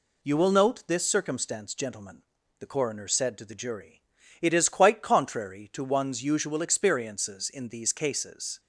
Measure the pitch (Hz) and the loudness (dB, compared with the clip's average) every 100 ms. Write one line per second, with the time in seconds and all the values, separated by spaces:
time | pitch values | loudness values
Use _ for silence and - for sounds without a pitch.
0 | _ _ 143 147 190 196 208 254 - 170 | _ _ -2 4 6 6 6 2 -2 -2
1 | - 202 175 127 - 110 104 - 131 107 | 2 0 0 -6 -6 -8 -10 -8 -8 -8
2 | 98 90 _ _ _ _ 101 139 120 107 | -18 -20 _ _ _ _ -6 -2 -2 -4
3 | 98 - 127 107 110 107 123 107 - _ | -2 0 0 -4 -16 -10 -8 -8 -12 _
4 | _ _ _ - 170 170 160 - 196 220 | _ _ _ -4 2 2 2 6 6 6
5 | - 220 135 123 98 98 104 - 131 139 | 2 2 2 -8 -10 -12 -14 -10 -2 0
6 | 135 123 139 151 151 156 165 - 202 139 | 0 -4 -2 -2 -2 -4 -2 2 2 2
7 | 113 101 - 98 - 143 120 117 113 - | -4 -8 -8 -6 -10 -8 -10 -4 -4 -2
8 | 156 139 95 - - - | -2 -2 -8 -10 -12 -10